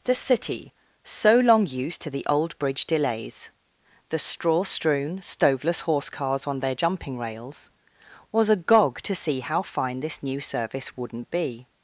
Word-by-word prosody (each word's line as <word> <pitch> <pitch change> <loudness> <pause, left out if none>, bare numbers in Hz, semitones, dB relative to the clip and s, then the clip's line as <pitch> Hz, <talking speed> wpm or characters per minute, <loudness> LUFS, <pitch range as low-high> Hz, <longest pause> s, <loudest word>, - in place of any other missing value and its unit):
The 255 - +3
city, 250 -1 0 0.3
so 220 +3 +5
long 225 -4 +6
used 130 +3 -5
to 150 - -5
the 140 -1 -6
old 150 +2 0
bridge 135 -1 -1
delays, 140 -8 -1 0.6
the 160 - -1
straw 165 +3 +1
strewn, 155 -1 0
stoveless 155 -1 +1
horse 150 -4 0
cars 135 0 -3
on 140 -1 -2
their 130 0 -1
jumping 145 -2 -2
rails, 120 +4 -8 0.6
was 225 -1 +3
agog 215 +1 +4
to 200 - -1
see 150 -7 -1
how 155 +7 -1
fine 130 -8 -4
this 155 0 -4
new 135 0 -3
service 130 -1 -3
wouldn't 120 -1 -8
be. 125 -8 -4
145 Hz, 155 wpm, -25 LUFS, 130-175 Hz, 0.6 s, long